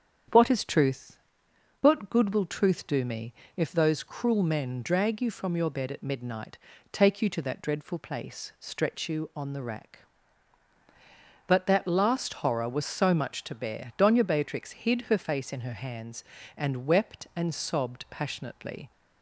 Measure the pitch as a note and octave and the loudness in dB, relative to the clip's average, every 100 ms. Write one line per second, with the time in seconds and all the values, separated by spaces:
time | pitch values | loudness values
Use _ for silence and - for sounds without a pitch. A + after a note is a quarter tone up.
0 | _ _ _ - A#3+ B3+ - - C3+ C3 | _ _ _ 6 6 2 2 2 2 0
1 | - _ _ _ _ _ _ _ C#4+ D#4 | -14 _ _ _ _ _ _ _ 4 4
2 | G#3 A#3 G#3 G#3 F#3+ - F#3+ F3+ - C#3+ | 0 2 2 0 -2 0 2 0 -2 -2
3 | B2 A2+ A#2 - - - E3 E3 D#3 D3+ | 0 -4 -8 -14 -14 -4 0 4 2 2
4 | - - A#3+ G#3+ E3+ D#3 B2+ B2+ A2+ F3+ | -6 -2 0 2 2 0 -2 -6 -2 0
5 | G#3+ A3 B3 - F3+ E3+ E3 C#3+ C3 - | 0 0 -4 -2 -4 0 -2 -2 -6 -6
6 | C#3 C3+ B2 A2+ A2 - - - _ - | -6 -4 -4 -8 -10 -14 -20 -20 _ 4
7 | G3+ G3 G#3 F3+ C3 B2+ - D3 - E3+ | 4 4 -2 -2 -6 -6 -4 -4 -4 -10
8 | - C3 A#2+ - - _ - - D3 - | -6 -8 -8 -12 -16 _ -14 -2 -2 -2
9 | - D#3 D#3 D3+ C#3+ C#3 A#2+ G#2+ - - | -6 -6 -6 -8 -6 -6 -6 -8 -12 -20
10 | _ _ _ _ _ _ _ _ _ _ | _ _ _ _ _ _ _ _ _ _
11 | - - - _ - F#3 - F#3+ - F3 | -20 -20 -20 _ 2 4 4 2 2 2
12 | G#3 C4 - - C#3 A#2 A#2 C3+ - - | 2 0 -4 -4 -2 0 -2 -4 -4 2
13 | F#3 E3+ C#3 - - A#2+ A2+ A2 A#2+ - | 4 4 0 -6 -10 -8 -6 -6 -10 4
14 | G3+ A#3+ F#3 D3+ D3 B2+ - - A#3 A#3+ | 6 6 4 0 0 -6 -10 -6 -2 -2
15 | - G3+ - C#3+ C3 C3 B2 G#2 C3 A#2 | 0 0 0 -4 -4 -6 -6 -8 -8 -8
16 | A2+ A2+ - - - - C#3+ B2+ C3+ F3 | -10 -14 -16 -20 -20 -4 -2 -2 4 2
17 | - - - - E3+ - - D#3 B2 B2 | 2 -14 -10 -4 -4 -4 -2 -2 -2 -6
18 | - - C#3 - C3 - - - D3 _ | -16 -6 -6 -6 -10 -10 -10 -10 -14 _
19 | _ _ | _ _